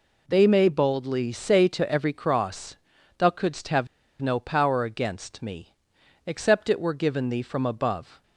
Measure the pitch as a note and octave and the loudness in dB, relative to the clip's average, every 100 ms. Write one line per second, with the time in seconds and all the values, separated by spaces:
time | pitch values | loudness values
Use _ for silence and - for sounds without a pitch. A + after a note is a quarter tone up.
0 | _ _ _ F3+ G#3 G3 F#3+ D3 C#3 C3+ | _ _ _ 4 6 6 4 2 0 0
1 | B2+ B2+ A#2+ A#2 - G3 F#3 - E3+ D3+ | -2 -4 -4 -6 2 4 4 2 -2 0
2 | D3+ - E3 B2+ G2 - - - _ _ | -2 -2 -2 0 -2 -8 -18 -20 _ _
3 | _ _ F3 - F3+ D3 - D3 B2 _ | _ _ 0 2 -6 -6 -2 -2 -2 _
4 | _ - C3+ B2 - D#3 C#3+ B2+ A#2 A2 | _ -8 -4 -4 -2 0 0 0 -4 -4
5 | A#2 F#2 - - A2+ E2+ - _ _ _ | -6 -6 -14 -12 -12 -12 -16 _ _ _
6 | _ _ - - - G#3 - G3 E3+ C#3+ | _ _ -12 -4 2 2 2 -2 -2 -2
7 | D#3+ C3+ B2+ A#2+ A#2 C3+ B2+ A2+ B2+ F#2 | -2 0 -2 -4 -4 -4 -4 -2 -4 -4
8 | - - _ | -10 -20 _